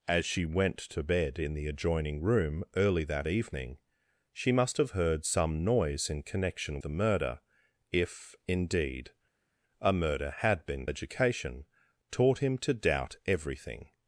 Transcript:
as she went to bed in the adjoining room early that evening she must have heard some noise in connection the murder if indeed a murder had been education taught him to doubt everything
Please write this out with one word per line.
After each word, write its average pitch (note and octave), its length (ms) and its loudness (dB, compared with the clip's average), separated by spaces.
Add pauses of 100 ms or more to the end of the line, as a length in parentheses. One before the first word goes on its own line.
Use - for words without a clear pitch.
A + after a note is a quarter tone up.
as F2 180 2
she F2+ 200 0
went F2 320 2
to - 260 -6
bed E2 360 0
in D2+ 140 -2
the D2 140 -4
adjoining D2+ 540 0
room E2+ 420 2 (120)
early F#2 300 2
that D2 220 -2
evening D2 500 -4 (560)
she - 180 0
must B2+ 260 2
have C#3+ 140 2
heard E2 340 2
some D#2+ 380 2
noise F2+ 460 2
in D2+ 140 -4
connection F2+ 580 -4
the C#2+ 60 -8
murder D#2 520 0 (520)
if - 420 -2 (140)
indeed E2+ 640 0 (680)
a G2 120 4
murder D2 380 0
had G#2 360 0
been C2+ 200 -6
education C#2+ 800 -4 (460)
taught B2+ 280 4
him C3 200 0
to - 140 -2
doubt D2 520 0
everything C#2 640 -4 (180)